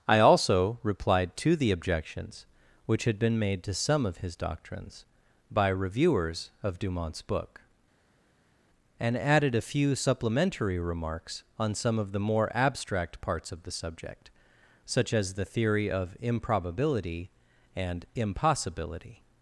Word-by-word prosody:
I 110 +1 +7
also 110 - +7
replied 95 -3 +1
to 160 +3 +4
the 130 - +2
objections 85 -7 -4 0.4
which 110 -1 0
had 115 -4 +1
been 115 0 +2
made 100 -4 -1
to 100 - -5
some 145 - +2
of 90 -5 -4
his 90 -1 -8
doctrines 85 -2 -9 0.5
by 100 -2 +4
reviewers 95 - +1
of 95 -4 -4
Dumont's 85 -5 -5
book, - - -6 1.4
and 115 +1 0
added 145 -2 +4
a 110 - +3
few 145 +2 +1
supplementary 115 - +1
remarks 85 -2 -6 0.2
on 110 -1 -1
some 115 +1 0
of 100 -2 -4
the 105 - -2
more 110 +1 +1
abstract 115 -9 0
parts - - -5
of - - -12
the - - -12
subject, 80 0 -9 0.5
such - - 0
as 100 -4 +1
the 95 - -3
theory 105 +1 +1
of 95 +1 -3
improbability 100 - -1 0.5
and 90 -2 -5
impossibility. 105 -9 -2
100 Hz, 135 wpm, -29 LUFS, 90-115 Hz, 1.4 s, I